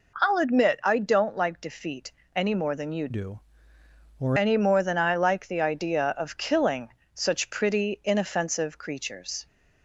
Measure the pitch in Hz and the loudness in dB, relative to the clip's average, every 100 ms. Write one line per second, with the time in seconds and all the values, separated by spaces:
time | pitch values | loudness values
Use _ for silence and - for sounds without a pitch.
0 | _ - 392 381 277 247 208 - 196 233 | _ 0 2 2 4 4 4 2 0 0
1 | 208 208 214 151 175 170 160 - 170 131 | 4 2 2 0 -2 -4 -14 -10 -8 -8
2 | - _ _ 185 196 208 151 147 151 160 | -14 _ _ -2 0 0 0 -2 -4 -4
3 | 143 113 95 107 _ _ _ - - - | -4 -4 -6 -12 _ _ _ -20 -20 -20
4 | - - 131 131 208 220 196 196 185 175 | -20 -4 0 2 4 4 4 4 2 2
5 | 170 175 180 190 - 175 156 156 170 160 | 2 2 2 0 -2 -2 0 -2 -2 0
6 | 139 - 156 - - 320 247 131 120 _ | 0 -2 -8 -8 0 2 2 -2 -10 _
7 | _ - - 170 - - 208 208 208 - | _ -4 -2 -2 -4 -2 0 0 -2 -4
8 | 208 208 185 180 170 - 156 - - 139 | 0 0 0 -2 -2 -2 -4 -6 -10 -8
9 | - 95 90 - - _ _ _ | -8 -10 -10 -12 -12 _ _ _